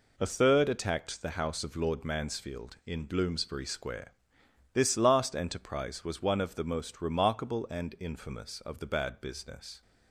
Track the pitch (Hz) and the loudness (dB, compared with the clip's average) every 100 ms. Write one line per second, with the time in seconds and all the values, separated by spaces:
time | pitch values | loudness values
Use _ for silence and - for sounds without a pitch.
0 | _ _ 95 - 131 139 143 120 104 82 | _ _ -4 4 6 8 6 0 0 -2
1 | - - 82 82 80 - 80 82 82 80 | -2 -8 -6 -2 -2 -2 -6 0 0 0
2 | 80 78 76 - - 64 60 - - 82 | -2 -2 -2 -6 -8 -10 -12 -16 -8 -6
3 | 76 92 90 82 - 71 67 - - 55 | -2 2 2 0 -4 -6 -6 -6 -6 -8
4 | - _ _ _ _ _ _ 123 131 - | -10 _ _ _ _ _ _ 2 4 6
5 | 120 135 127 76 85 - - 71 64 - | 6 6 4 -2 -2 -4 -6 -6 -4 -6
6 | 85 78 98 98 92 - 82 82 - - | -6 0 2 4 0 -2 -2 -2 -4 -4
7 | 85 82 101 113 127 117 - 87 87 - | 0 4 4 2 -4 -4 -4 -4 -6 -6
8 | 87 78 - 58 55 - - 78 73 78 | -6 -6 -8 -8 -10 -10 -10 -8 -2 -2
9 | 65 64 67 62 - - - - _ _ | -2 -4 -10 -10 -12 -14 -14 -16 _ _
10 | _ | _